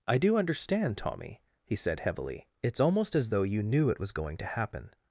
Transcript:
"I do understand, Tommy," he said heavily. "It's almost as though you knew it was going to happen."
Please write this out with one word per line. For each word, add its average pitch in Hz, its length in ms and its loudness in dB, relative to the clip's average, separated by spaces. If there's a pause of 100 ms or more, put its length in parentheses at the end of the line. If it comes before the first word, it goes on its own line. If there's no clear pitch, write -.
"I 117 100 2
do 202 200 4
understand, 180 600 0
Tommy," - 440 -6 (240)
he 107 100 0
said 82 260 -2
heavily. 67 460 -4 (160)
"It's 120 160 -2
almost 180 360 2
as 127 140 2
though 101 140 2
you 101 200 0
knew 131 260 4
it - 100 0
was 98 120 -4
going 78 260 -4
to - 80 -8
happen." - 460 -6 (180)